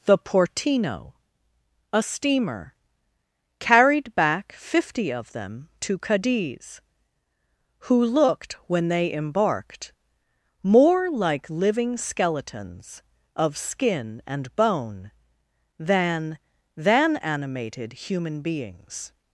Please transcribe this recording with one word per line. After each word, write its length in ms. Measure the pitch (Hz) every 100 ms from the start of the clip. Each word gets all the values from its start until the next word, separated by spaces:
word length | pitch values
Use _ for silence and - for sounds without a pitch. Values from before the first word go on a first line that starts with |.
The 120 | - 196
Portino, 960 | - 190 175 - 294 269 175 87 - _ _ _ _ _ _ _ _
a 80 | 208
steamer, 760 | 214 - 285 269 196 107 110 _ _ _ _ _ _ _ _ _
carried 560 | - 233 269 294 262 -
back 380 | 151 165 -
fifty 580 | - - 330 - - 185
of 220 | 120 113
them 340 | 120 98 113 147 _
to 160 | - 190
Cadiz, 840 | - 202 240 240 160 - - - _ _ _ _ _ _ _ _ _ _
who 220 | - 247
looked 520 | 233 269 285 156 - - -
when 220 | 175 170
they 240 | 170 175
embarked 800 | 151 151 160 208 104 - - - _ _ _ _ _ _ _
more 480 | 185 226 302 370 370
like 400 | 269 175 143 -
living 480 | 160 196 220 240 240
skeletons 1040 | - - 175 151 - 113 95 90 - - _ _ _ -
of 220 | 156 147
skin 640 | - - 247 165 110 113 -
and 300 | 139 131 -
bone 560 | 220 170 113 98 98 _ _ _ _ _ _ _
than 600 | 160 190 175 165 160 156 _ _ _ -
than 400 | 160 240 320 302
animated 920 | 156 147 139 131 113 131 117 - -
human 320 | 185 165 151
beings." 720 | 156 160 110 87 - - - _ _